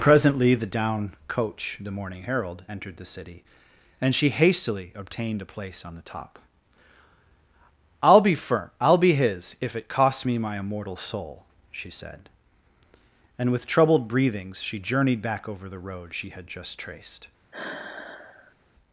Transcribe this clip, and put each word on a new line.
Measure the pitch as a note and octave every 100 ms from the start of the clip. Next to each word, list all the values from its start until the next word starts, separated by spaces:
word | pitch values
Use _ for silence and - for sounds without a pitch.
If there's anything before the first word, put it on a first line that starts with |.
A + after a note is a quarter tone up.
Presently | C#3+ D3+ D3 C#3 B2
the | A#2+
down | G#2+ A#2 A2 A2 G2+ - -
coach, | - A2 - - -
"The | G2+
Morning | G2 F#2+ F#2
Herald," | G#2+ C3 F#2 F2+ G2+
entered | G2+ G2+
the | F2
city, | A#2 - E2+ F2 _ _ _ _ _ _
and | C3
she | B2+ D3
hastily | B2 E3+ - - G2+ F2+
obtained | G#2 F#2+ - A2+ G#2+
a |
place | F#2+ - F#2+ -
on | F2 E2
the |
top. | - E2 C2+ - _ _ _ _ _ _ _ _ _ _ _ _ _ _ _ _
'"I'll | D3 G3+
be | G3+
firm | D3+ - A2+ E2+ _
I'll | C3 F3
be | F3+
his | C#3+ B2 F2+ - -
if | B2
it | A2+ -
costs | - C3+ -
me | B2+ A#2
my | A2 G2+
immortal | G2 G#2 G2+ F2+
soul!" | - G#2+ D#2+ - _ _ _
she | - F2+
said. | - D#2+ D#2+ G2 _ _ _ _ _ _ _ _ _ _ -
And | B2
with | B2
troubled | - - D#3+ D#3 A2+
breathings | B2 C3 G#2 F#2 F#2
she | - G#2+
journeyed | F#2 C3+ C3+ A#2
back | A2+ G#2 -
over | G2 F#2+
the | F#2
road | F#2 F#2 F2
she | - F#2+
had | F#2
just | E2+ F2 F2 -
traced. | - D#2 - - - _ _ - - - - - - - - - _ _ _ _ _